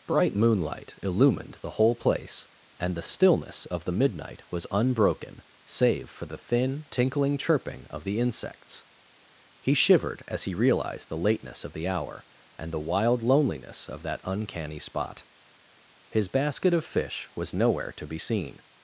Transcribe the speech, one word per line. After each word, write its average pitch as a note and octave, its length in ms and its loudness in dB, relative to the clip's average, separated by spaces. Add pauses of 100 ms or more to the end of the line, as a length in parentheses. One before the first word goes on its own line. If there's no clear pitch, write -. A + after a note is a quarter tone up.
Bright C#3+ 280 2
moonlight G2+ 680 2
illumined G2 580 2
the E2+ 100 -8
whole A2+ 240 4
place, - 520 -2 (320)
and F2+ 160 0
the E2 80 -6
stillness - 640 2
of F2+ 180 -4
the F2+ 60 0
midnight G2 580 -2
was F2 220 -4
unbroken G2+ 720 2 (220)
save E2+ 440 0
for - 160 -10
the D2+ 120 -10
thin C3 520 -2
tinkling C#3 480 0
chirping - 540 -2
of D#2 120 -8
the G2 140 -2
insects. - 680 -4 (760)
He C3+ 120 2
shivered C#3 520 4
as - 180 -4
he F#2 120 -4
realized F2 540 0
the D#2+ 80 -4
lateness F#2 480 -2
of D2+ 80 -8
the D#2+ 160 -4
hour D2 360 -4 (320)
and D#2+ 140 -6
the D#2+ 80 -2
wild G2+ 420 2
loneliness A2+ 680 0
of D2 140 -10
that D#2 200 -4
uncanny F2 560 -4
spot. - 460 -6 (840)
His G#2 200 0
basket D3 440 0
of E3 120 0
fish - 500 -4
was E2+ 180 -4
nowhere F2 400 2
to D2+ 140 -10
be D#2+ 120 -6
seen. E2 440 -4 (220)